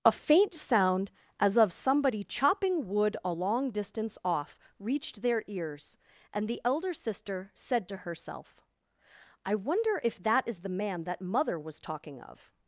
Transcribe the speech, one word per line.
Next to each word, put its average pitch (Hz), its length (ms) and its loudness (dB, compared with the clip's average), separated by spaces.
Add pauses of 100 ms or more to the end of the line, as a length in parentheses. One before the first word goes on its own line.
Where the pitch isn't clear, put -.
A 226 80 10
faint 359 400 4
sound 190 600 2 (280)
as 202 200 4
of 208 120 6
somebody 262 520 0
chopping 339 640 0
wood 208 360 2
a 185 80 0
long 202 440 0
distance 214 520 -4
off 160 320 -2 (220)
reached 220 440 -4
their 233 260 2
ears, 160 480 -6 (360)
and 208 140 -2
the 233 180 -4
elder 311 300 0
sister 196 580 -6
said 226 360 -2
to 190 160 -10
herself, 151 580 -10 (840)
'I 208 120 0
wonder 370 480 0
if 220 180 -2
that 220 240 2
is 175 140 -6
the 180 80 -6
man 185 340 -2
that 170 180 -6
mother 196 380 -2
was 151 220 -10
talking 147 400 -8
of.' - 320 -18 (160)